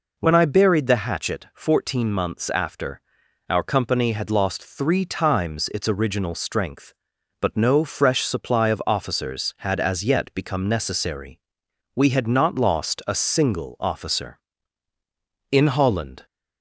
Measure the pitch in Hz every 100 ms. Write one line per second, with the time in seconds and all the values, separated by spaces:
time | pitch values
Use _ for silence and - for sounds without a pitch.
0 | _ _ 160 170 165 185 196 170 127 120
1 | 107 92 - 80 - _ - 156 - 131
2 | 113 101 87 - - 87 82 - 76 67
3 | _ _ _ _ _ 90 - 139 123 123
4 | 120 107 104 107 95 - - - 143 185
5 | 185 - 160 117 85 78 - 104 - 98
6 | 110 101 90 85 - 110 85 69 - _
7 | _ _ _ _ 98 107 113 143 160 -
8 | 135 127 - 120 - 120 110 110 - 104
9 | - - 67 65 - - 98 95 92 90
10 | 104 123 - - - 92 98 113 - 95
11 | 87 71 69 69 _ _ _ _ _ -
12 | 139 131 113 127 160 135 110 80 - -
13 | - 98 - - 143 90 67 62 95 80
14 | 80 - 60 58 _ _ _ _ _ _
15 | _ _ _ _ _ 139 147 131 135 90
16 | 71 65 - _ _ _